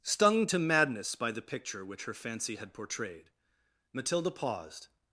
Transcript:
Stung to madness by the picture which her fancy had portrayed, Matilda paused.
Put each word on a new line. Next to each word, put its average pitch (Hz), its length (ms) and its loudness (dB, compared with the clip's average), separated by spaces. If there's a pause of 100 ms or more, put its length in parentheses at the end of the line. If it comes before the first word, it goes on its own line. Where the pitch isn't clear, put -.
Stung 214 440 6
to 185 140 2
madness 156 560 4
by 117 140 -2
the 110 120 -4
picture - 420 -8
which 95 220 -10
her 113 80 -6
fancy 113 420 -8
had 101 180 -14
portrayed, 98 580 -8 (600)
Matilda 170 400 -2
paused. 104 560 -6 (260)